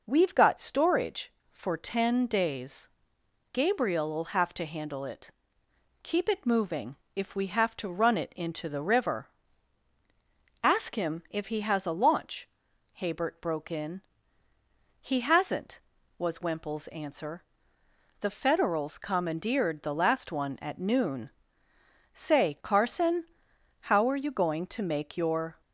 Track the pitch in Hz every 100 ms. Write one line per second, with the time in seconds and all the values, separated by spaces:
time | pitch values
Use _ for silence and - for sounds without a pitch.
0 | - 285 359 - 185 - - 269 330 294
1 | 85 - - _ _ _ 190 160 - 233
2 | 233 247 247 202 175 135 127 - - _
3 | _ _ _ _ _ - 320 403 226 170
4 | 156 156 165 196 175 - 156 160 151 139
5 | 135 107 - _ _ _ _ _ _ _
6 | - 330 370 392 240 233 196 151 110 147
7 | _ - 196 202 190 208 226 - 202 175
8 | 226 208 - - 170 165 160 143 156 240
9 | 185 110 - _ _ _ _ _ _ _
10 | _ _ _ _ _ _ 254 415 - -
11 | 165 165 _ 202 196 220 208 196 185 165
12 | 262 311 - - - _ _ _ _ -
13 | 175 160 165 _ 170 156 - 160 151 185
14 | _ _ _ _ _ _ _ _ _ _
15 | - 262 240 339 381 147 - - _ _
16 | _ _ 175 165 170 160 160 151 - 160
17 | 151 - 151 170 _ _ _ _ _ _
18 | _ _ 202 - 262 339 247 160 147 -
19 | - 185 175 160 214 269 185 156 151 147
20 | 185 254 - 151 139 135 151 - 185 262
21 | 190 135 113 _ _ _ _ _ _ _
22 | _ - - 294 175 147 - 202 233 -
23 | 339 339 330 _ _ _ _ _ - 208
24 | 240 277 285 254 170 156 175 - 185 147
25 | 151 - 165 160 160 - _